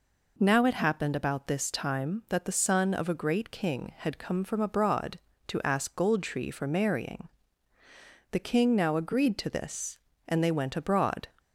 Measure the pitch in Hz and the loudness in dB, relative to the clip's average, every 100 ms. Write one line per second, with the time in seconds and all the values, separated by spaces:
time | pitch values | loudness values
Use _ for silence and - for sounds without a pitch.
0 | _ _ _ _ 196 233 254 247 160 151 | _ _ _ _ 4 6 4 2 0 0
1 | 147 143 143 139 - 139 - - 147 135 | -2 0 -2 -2 -2 -4 -2 -4 -2 -2
2 | 139 214 _ 175 - - - 190 190 196 | -2 -6 _ -4 -2 -2 2 2 2 0
3 | 170 165 151 180 226 - 185 127 - - | -2 -2 0 -2 -4 -4 -2 -2 -6 -6
4 | 156 - - 180 190 214 208 202 214 135 | -6 -6 -4 -4 -2 -2 0 2 2 2
5 | - - _ _ - - - 139 - - | -2 -10 _ _ -8 -4 0 -2 -2 0
6 | 185 220 - 127 135 - 139 170 214 139 | 2 2 -2 -6 -6 -4 -2 0 0 0
7 | - - - _ _ _ _ _ - - | -4 -12 -16 _ _ _ _ _ -20 -20
8 | - - _ 180 - 240 240 226 160 156 | -20 -20 _ -6 2 4 6 4 4 2
9 | 160 233 277 196 - - - - - - | 0 2 2 0 -4 -4 -6 -8 -10 -12
10 | _ _ - 165 165 156 135 165 - 196 | _ _ -2 2 2 2 -2 -2 0 2
11 | 135 - - _ _ | 2 -2 -10 _ _